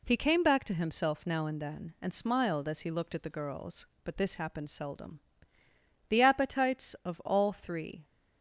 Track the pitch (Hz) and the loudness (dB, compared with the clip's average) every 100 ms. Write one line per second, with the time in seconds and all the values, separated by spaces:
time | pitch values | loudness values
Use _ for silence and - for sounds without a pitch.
0 | - 240 294 339 320 269 - 170 165 - | 2 2 4 4 6 4 2 -2 -2 0
1 | 160 151 180 165 156 151 147 151 160 - | -2 -2 -2 0 0 -2 -6 -6 -12 -6
2 | 180 - 226 254 240 151 143 160 170 165 | -4 -2 0 2 2 2 -2 -4 -4 -4
3 | 165 165 156 156 143 135 175 - - _ | -4 -6 -6 -8 -8 -8 -10 -12 -14 _
4 | - - 190 - 160 - 151 - 147 - | -10 -2 -2 -2 -6 -6 -8 -8 -8 -10
5 | - 151 _ _ - _ _ _ _ _ | -14 -16 _ _ -20 _ _ _ _ _
6 | _ 220 262 269 269 269 262 262 - - | _ 6 6 6 0 2 0 0 -6 -6
7 | 180 170 - 196 202 185 - 170 - 170 | -8 -8 2 4 4 -2 -8 -8 -8 -12
8 | 147 _ _ _ | -20 _ _ _